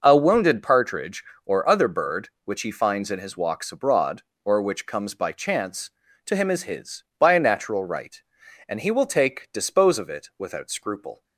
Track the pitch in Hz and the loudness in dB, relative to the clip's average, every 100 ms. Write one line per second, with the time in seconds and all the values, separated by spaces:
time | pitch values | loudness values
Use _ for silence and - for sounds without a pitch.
0 | 143 143 151 233 175 117 - 127 120 85 | 8 6 6 4 2 0 2 2 2 -6
1 | 73 - - - - 95 - 202 123 85 | -8 -12 -18 -20 -2 0 2 2 2 0
2 | 71 87 107 _ - 101 113 - 107 101 | -4 -6 -10 _ -10 -8 -8 -2 0 0
3 | 98 98 95 90 82 78 - - 135 113 | -4 -8 -8 -4 -4 -4 -8 -6 0 2
4 | 71 - _ _ - 104 101 95 - 107 | 0 -6 _ _ 0 0 0 -6 -6 -6
5 | 101 - 87 - - 170 95 - - _ | -6 -6 -6 -4 -4 -4 -4 -10 -14 _
6 | _ _ - 196 190 180 - 85 - - | _ _ -6 -2 -2 -2 -6 -10 -12 -18
7 | _ _ 160 180 131 98 - 104 92 78 | _ _ 4 6 4 0 -2 -4 -4 -8
8 | 62 - _ _ - - - 107 156 233 | -10 -20 _ _ -20 -20 -10 -6 -2 0
9 | 269 160 135 - - 107 - - 190 139 | 0 2 2 -2 -12 -8 0 4 4 2
10 | 78 73 - _ 95 76 69 - 107 104 | -6 -12 -14 _ -10 -10 -10 -8 -8 -8
11 | - - _ | -10 -18 _